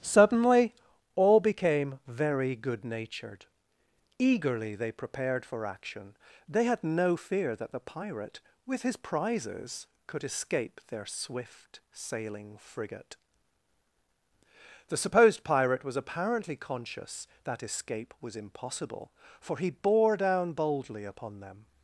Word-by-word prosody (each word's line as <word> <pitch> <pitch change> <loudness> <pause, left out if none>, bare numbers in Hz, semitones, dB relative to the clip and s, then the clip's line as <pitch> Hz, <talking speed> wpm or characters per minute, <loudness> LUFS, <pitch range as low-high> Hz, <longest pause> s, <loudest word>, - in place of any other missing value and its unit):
Suddenly 235 +2 +7 0.4
all 200 +3 +9
became 150 -11 +1
very 130 0 0
good 120 -2 -5
natured. 115 -2 -9 0.7
Eagerly 140 - +2
they 115 +1 -4
prepared 130 +1 -4
for 110 - -7
action. 100 0 -10 0.4
They 225 +2 +3
had 235 -4 +1
no 170 +2 +2
fear 190 +3 -2
that - - -10
the - - -7
pirate, - - -10 0.3
with 260 -2 -4
his 250 -3 -1
prizes, 220 0 -4 0.2
could - - -7
escape - - -3
their - - -9
swift 125 -2 -9
sailing 105 -1 -9
frigate. - - -11 1.7
The - - -3
supposed 225 +1 +7
pirate 130 0 +3
was 135 -1 -7
apparently 175 - -2
conscious 125 -3 -9 0.2
that - - -6
escape 110 +2 -6
was 115 -2 -10
impossible; 105 -2 -9 0.3
for - - -5
he 180 +2 -1
bore 215 +3 +4
down 185 -3 +1
boldly 140 -9 -3
upon 100 0 -12
them. 100 +2 -18
140 Hz, 120 wpm, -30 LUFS, -, 1.7 s, all